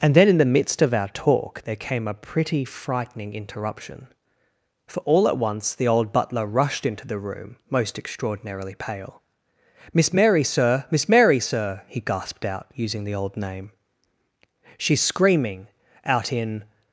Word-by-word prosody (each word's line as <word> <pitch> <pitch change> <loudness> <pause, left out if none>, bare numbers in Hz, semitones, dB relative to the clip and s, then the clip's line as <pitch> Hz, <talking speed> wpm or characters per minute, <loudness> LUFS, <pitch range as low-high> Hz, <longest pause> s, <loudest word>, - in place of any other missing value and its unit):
And 150 -2 +4
then 185 +4 +10
in 185 -5 +6
the 150 - +7
midst 135 +5 +2
of 145 -6 +4
our 100 -4 0
talk - - 0
there 110 - -6
came 115 +1 -4
a 105 - -5
pretty 155 +5 -2
frightening 125 -5 -7
interruption; 105 0 -9 0.8
for - - -7
all 170 +8 +4
at - - +1
once 105 -3 -2
the 125 -2 0
old 115 -2 +2
butler 115 -3 0
rushed 135 +7 0
into 120 -1 -4
the 110 -6 -6
room, 100 -1 -10
most - - -1
extraordinarily 95 -2 -7
pale: 100 -2 -10 0.7
"'Miss 165 0 +4
Mary, 190 -6 +5
Sir! 125 +2 +2
Miss 155 +3 +1
Mary, 225 - +7
Sir!' 100 -4 -3
he - - -6
gasped - - -5
out, 95 -1 -6
using 110 -2 -4
the 105 0 -6
old 100 0 -5
name. 95 0 -8 1.0
'She's - - +2
screaming... 130 - +2 0.4
out - - +1
in 110 -3 -4
115 Hz, 160 wpm, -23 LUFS, 105-140 Hz, 1.0 s, then